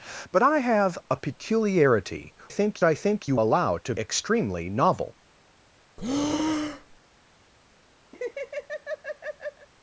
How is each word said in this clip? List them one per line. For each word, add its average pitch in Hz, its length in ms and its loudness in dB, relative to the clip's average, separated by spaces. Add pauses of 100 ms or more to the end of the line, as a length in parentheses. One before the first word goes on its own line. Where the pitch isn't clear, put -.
(300)
But 185 100 6
I 285 180 6
have 208 380 2 (140)
a 147 40 2
peculiarity 139 1160 0 (140)
think 208 360 -2
I 160 100 4
think 202 360 -2
you 135 120 2
allow 110 380 2
to 120 200 -6
extremely 107 760 -2
novel. 147 480 0 (4000)